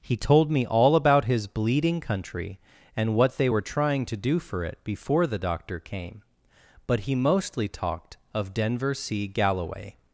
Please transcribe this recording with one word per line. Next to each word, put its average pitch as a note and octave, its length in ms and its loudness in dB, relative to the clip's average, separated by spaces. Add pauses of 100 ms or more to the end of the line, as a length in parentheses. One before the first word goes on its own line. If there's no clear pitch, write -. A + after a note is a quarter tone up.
He A#2+ 160 -2
told D3+ 340 4
me C3+ 140 2
all B2+ 300 4
about C#3+ 300 4
his A2 220 0
bleeding C#3+ 540 0
country, F#2 580 -6 (360)
and A2 200 0
what B2+ 220 4
they C3 120 2
were A2 140 2
trying C#3+ 440 -2
to A2+ 100 -6
do B2+ 240 0
for F2+ 240 -6
it - 200 -6
before C#3+ 420 0
the A2+ 120 -4
doctor F2 400 -4
came. F#2 440 -10 (640)
But A#2 140 0
he C3+ 140 -2
mostly C3 540 0
talked - 500 -6 (160)
of F#2+ 200 -4
Denver A#2+ 400 0
C. G#2 340 -4
Galloway. G2 680 -2 (200)